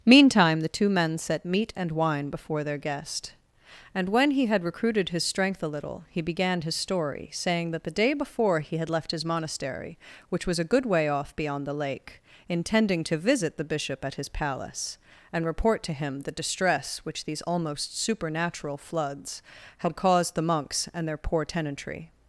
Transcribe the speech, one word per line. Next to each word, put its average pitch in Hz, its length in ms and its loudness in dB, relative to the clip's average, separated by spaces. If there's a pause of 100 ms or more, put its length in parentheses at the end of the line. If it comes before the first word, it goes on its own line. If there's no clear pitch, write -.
Meantime 226 560 10
the 160 60 -2
two 202 220 2
men 170 260 2
set 160 300 -2
meat 185 300 0
and 180 160 -4
wine 156 400 0
before 151 320 -6
their 147 160 -4
guest, 147 540 -6 (600)
and 185 160 -2
when 262 220 4
he 269 160 2
had 208 160 2
recruited 196 460 0
his 170 140 -2
strength 190 380 -2
a 170 60 -4
little, 151 420 -8
he 175 120 -4
began 175 420 -2
his 160 120 -4
story; 165 560 -4
saying 170 380 -2
that 165 140 -6
the 180 80 -6
day 226 240 2
before 220 460 0
he 160 160 -6
had 160 120 -2
left 160 220 -2
his 156 120 -4
monastery, 160 760 -6 (300)
which - 180 -2
was 175 100 0
a 170 60 0
good 254 240 2
way 165 200 4
off 139 280 -2
beyond 143 320 -4
the 143 60 -4
lake, 143 460 -6 (300)
intending 180 540 0
to 165 120 -2
visit 185 420 0
the 170 60 -4
bishop 147 400 -4
at 135 120 -6
his 143 140 -8
palace, - 680 -6 (340)
and 165 140 -2
report 202 380 0
to 170 100 -6
him 139 300 -4
the 143 100 -8
distress - 720 -2
which - 220 -10
these 151 160 -6
almost 170 580 -4
supernatural 165 800 -4
floods - 640 -6 (380)
had 165 160 -2
caused 180 380 4
the 165 80 -2
monks 160 520 -2
and 165 160 -4
their 151 80 -4
poor 156 260 0
tenantry. 156 680 -6 (180)